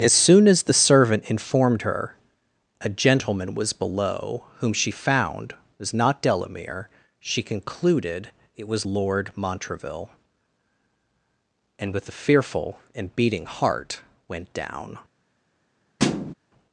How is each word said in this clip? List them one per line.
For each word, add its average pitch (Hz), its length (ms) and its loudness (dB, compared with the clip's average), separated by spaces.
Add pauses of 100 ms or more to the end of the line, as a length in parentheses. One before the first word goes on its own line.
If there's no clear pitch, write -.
As 117 120 4
soon 202 340 8
as 190 160 6
the - 100 0
servant 123 560 4
informed 123 540 2
her 98 320 -6 (680)
a 110 60 -4
gentleman 101 640 0
was 107 180 -4
below 98 840 -4
whom 113 180 -2
she - 160 -2
found 113 640 -2 (240)
was - 160 -8
not 117 300 0
Delamere, 92 640 -4 (300)
she - 240 -4
concluded 101 880 -4 (260)
it 104 100 -12
was 110 200 -2
Lord 98 500 0
Montreville; 92 760 -8 (1700)
and 98 120 -4
with 98 140 -6
a - 80 -16
fearful 123 640 0 (160)
and 98 220 -8
beating 107 280 0
heart, 73 540 -4 (300)
went 85 240 -10
down. - 460 -10 (1700)